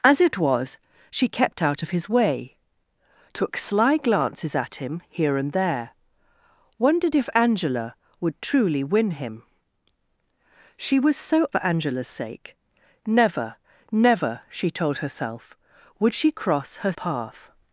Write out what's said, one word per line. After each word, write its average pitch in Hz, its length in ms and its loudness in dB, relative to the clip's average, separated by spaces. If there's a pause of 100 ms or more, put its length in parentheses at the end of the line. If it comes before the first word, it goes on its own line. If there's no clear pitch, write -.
As 277 160 6
it 339 180 4
was 131 400 0 (340)
she - 160 0
kept - 340 -2
out 143 220 0
of - 80 -8
his 175 180 -4
way, 160 480 0 (760)
took - 240 -4
sly 233 400 2
glances 165 580 0
at 127 200 -4
him 143 340 -8
here 147 280 0
and 139 160 -4
there, 151 380 -2 (880)
wondered 320 380 2
if 277 200 0
Angela 160 600 0 (260)
would 165 200 -4
truly 165 420 2
win 202 280 0
him. 120 320 -8 (1300)
She - 220 0
was 277 180 2
so 320 340 2
for - 120 -2
Angela's 147 440 -2
sake. - 500 -12 (480)
Never, 214 520 0 (340)
never, 214 580 2
she - 220 -4
told 147 280 -2
herself, 117 580 -8 (420)
would 226 160 2
she 311 160 2
cross - 460 -2
her 190 160 -2
path. 131 580 -6 (220)